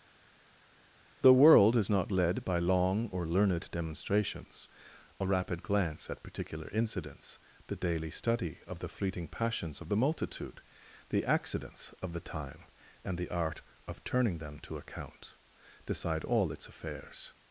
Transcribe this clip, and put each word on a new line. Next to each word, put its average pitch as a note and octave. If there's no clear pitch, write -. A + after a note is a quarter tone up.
The C3
world B2+
is G#2+
not G2
led F#2
by F2+
long F#2
or F2+
learned F#2
demonstrations; -
a F#2+
rapid F#2
glance F2+
at -
particular D#2+
incidents, F2
the G2+
daily E2
study A2+
of F2
the E2+
fleeting F#2
passions A2+
of E2
the G2+
multitude, G#2+
the G2+
accidents -
of F2
the E2
time, D2
and F2+
the F2+
art E2
of -
turning A2+
them D2+
to D#2
account, -
decide E2
all G2
its -
affairs. -